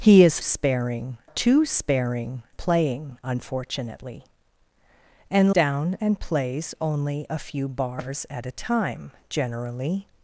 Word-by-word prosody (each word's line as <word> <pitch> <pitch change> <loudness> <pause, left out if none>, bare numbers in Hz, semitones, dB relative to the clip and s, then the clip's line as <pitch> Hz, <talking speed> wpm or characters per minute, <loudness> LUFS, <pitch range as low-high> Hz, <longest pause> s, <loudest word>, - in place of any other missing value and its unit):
He 200 -4 +12
is 170 -3 +6
sparing 120 -2 -1
too 275 +6 +4
sparing 125 - -1
playing, 150 -6 -1
unfortunately, 125 -1 -6 1.0
and 195 0 +6
down 165 -1 +2
and 210 -2 +1
plays 145 0 -3
only 145 -2 -2
a 160 - -3
few 140 -2 -5
bars 130 +1 -5
at 120 - -8
a 125 - -6
time 205 - -3 0.2
generally. 130 +8 -3
140 Hz, 110 wpm, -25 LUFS, 125-170 Hz, 1.0 s, He